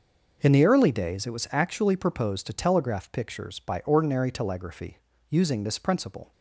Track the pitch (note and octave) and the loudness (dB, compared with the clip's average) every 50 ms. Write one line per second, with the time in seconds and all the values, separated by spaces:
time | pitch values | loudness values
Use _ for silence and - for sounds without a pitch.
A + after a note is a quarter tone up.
0 | _ _ _ _ _ _ _ _ - C#3+ C#3 C#3 D3+ G3 C4 C#4 B3+ D#3+ A2+ G#2+ | _ _ _ _ _ _ _ _ 4 6 8 8 8 6 6 6 6 4 2 0
1 | F2+ E2+ F2+ G2 - A#2+ A2+ A#2 - - - - E3+ - - - A3 G3+ F#3+ F#3 | -4 -4 -4 -4 -6 -8 -8 -8 -8 -4 0 0 0 -2 -2 -2 0 0 0 0
2 | - F3 - - A#2+ G#2 G2 F#2+ - - - - - F3 F#3 F3 C#3 B2 G#2+ F#2 | -2 -4 -2 -2 -2 -2 -2 -6 -8 -10 -10 -2 0 2 2 2 0 0 -6 -6
3 | - _ - C3 A#2 - - - G2 - - - _ - G2 - - - D3+ D#3 | -8 _ -8 -8 -8 -8 -10 -12 -12 -12 -14 -14 _ -8 -8 -6 -2 2 2 2
4 | D#3+ D3+ C3 B2+ B2+ B2+ - - B2 F#2+ F#2 F#2 F#2 F2 - - F2 E2+ - _ | 2 0 -2 -2 -2 -4 -4 -4 -4 -4 -4 -6 -8 -12 -12 -12 -12 -12 -14 _
5 | _ _ _ _ _ _ D3 E3 F#3 D#3 C3+ G#2 G2+ G#2+ - - - - F#3+ - | _ _ _ _ _ _ 0 0 0 0 -2 -2 -4 -6 -6 -4 -2 -2 -2 -2
6 | - - - F2 E2+ _ _ _ | -4 -10 -14 -14 -18 _ _ _